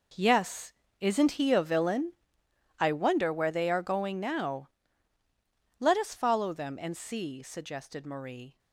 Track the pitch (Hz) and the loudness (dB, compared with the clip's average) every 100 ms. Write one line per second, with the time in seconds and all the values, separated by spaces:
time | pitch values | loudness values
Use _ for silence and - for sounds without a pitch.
0 | _ - 202 240 180 - - _ _ _ | _ 0 4 4 2 -10 -14 _ _ _
1 | 196 202 294 - 269 233 160 160 170 220 | 0 4 4 4 4 4 4 2 2 0
2 | 339 _ _ _ _ _ _ _ 160 151 | -4 _ _ _ _ _ _ _ 0 4
3 | 190 339 170 160 160 165 170 180 175 196 | 2 2 0 0 0 2 0 0 0 -2
4 | 196 190 208 320 160 135 139 _ _ _ | -2 -4 -4 -4 -4 -6 -10 _ _ _
5 | _ _ _ _ _ _ _ _ 269 381 | _ _ _ _ _ _ _ _ 2 2
6 | 415 - 247 220 196 160 139 139 165 170 | 0 -2 0 2 0 -4 -6 -6 -8 -8
7 | - 226 165 131 131 - 160 143 - 151 | -8 -6 -6 -8 -12 -12 -8 -10 -10 -12
8 | 143 139 135 123 127 _ _ | -10 -10 -10 -12 -16 _ _